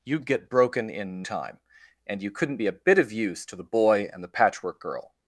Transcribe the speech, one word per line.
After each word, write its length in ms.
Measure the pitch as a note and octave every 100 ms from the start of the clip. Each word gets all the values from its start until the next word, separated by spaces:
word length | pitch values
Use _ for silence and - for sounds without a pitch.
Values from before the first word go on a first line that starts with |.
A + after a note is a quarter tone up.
"You'd 200 | - D#3
get 240 | C3+ C3 -
broken 400 | B2+ B2 B2 A2
in 360 | G2 G2 F#2
time, 380 | F#2 F#2+ C2 - _ _ _ _ -
and 160 | G2+
you 80 | G2+
couldn't 280 | - D#3 C3
be 100 | G2+
a 60 |
bit 260 | F#2+ - F#3+
of 140 | B2
use 340 | A2 G#2 E2+ -
to 100 | F2+
the 80 |
boy 440 | F#2 A2+ A2 G#2 G2+
and 100 | -
the 60 | F2+
Patchwork 520 | - G#2+ - F2+ -
Girl." 340 | E2+ B1 - _